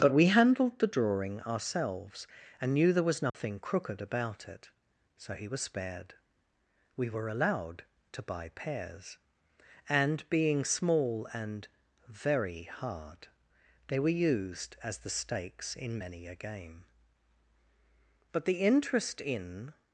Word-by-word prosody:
But 140 -1 +8
we 160 +4 +10
handled 245 +3 +7
the 220 - +5
drawing 100 - 0
ourselves 100 -4 -4 0.3
and 125 +1 0
knew 165 +5 +7
there 180 -1 +4
was 165 -1 +1
nothing 120 -7 -3
crooked 110 - -3
about 115 +1 -4
it, - - -16 0.4
so - - -10
he 105 - -9
was 135 +4 -5
spared. 95 -2 -7 0.8
We 125 - -1
were 110 -1 -4
allowed 85 -6 -1 0.3
to - - -9
buy 85 -1 -8
pears, 80 - -9 0.7
and, 145 +1 +3
being 155 -4 +3
small 135 -10 +2
and 105 -2 -7 0.4
very 110 - -1
hard, 75 -2 -10 0.6
they 135 - 0
were 150 +4 +3
used 135 - 0
as - - -5
the - - -11
stakes - - -4
in 115 -3 -6
many 90 -3 -10
a 90 - -12
game. 90 -4 -12 1.5
But 165 -2 -2
the 185 -1 +2
interest 245 +3 +3
in 115 +1 -6
120 Hz, 130 wpm, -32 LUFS, 100-155 Hz, 1.5 s, we